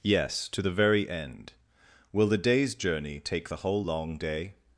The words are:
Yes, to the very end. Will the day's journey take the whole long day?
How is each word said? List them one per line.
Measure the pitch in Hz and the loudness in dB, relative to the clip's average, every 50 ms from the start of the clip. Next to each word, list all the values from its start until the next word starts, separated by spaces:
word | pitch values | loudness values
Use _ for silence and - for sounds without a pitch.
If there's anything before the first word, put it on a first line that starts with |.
| - | 4
Yes, | 101 101 87 71 67 - - - - | 4 4 4 2 0 -4 -8 -8 -6
to | - - | -6 -2
the | 95 95 | -2 0
very | 87 95 104 107 107 104 101 - | 2 4 4 6 4 4 2 -2
end. | 87 82 76 65 57 52 - - _ _ _ _ _ _ _ - - _ _ _ | -4 -6 -6 -8 -12 -14 -18 -20 _ _ _ _ _ _ _ -20 -20 _ _ _
Will | - 101 107 104 | 2 2 4 4
the | 110 | 2
day's | 101 87 120 123 135 139 131 113 | 2 4 4 4 4 2 0 -2
journey | - - 90 80 76 71 73 73 71 | -2 0 0 0 0 -2 -6 -8 -8
take | - - 92 82 - | -6 -4 -4 -4 -4
the | - 85 | -6 -10
whole | 76 - 95 98 104 | -4 -2 -2 0 0
long | 101 85 80 80 80 80 80 | 0 -2 -2 -2 -2 -6 -6
day? | 76 85 80 78 78 87 92 98 _ _ _ _ | -4 -4 -4 -4 -4 -6 -8 -12 _ _ _ _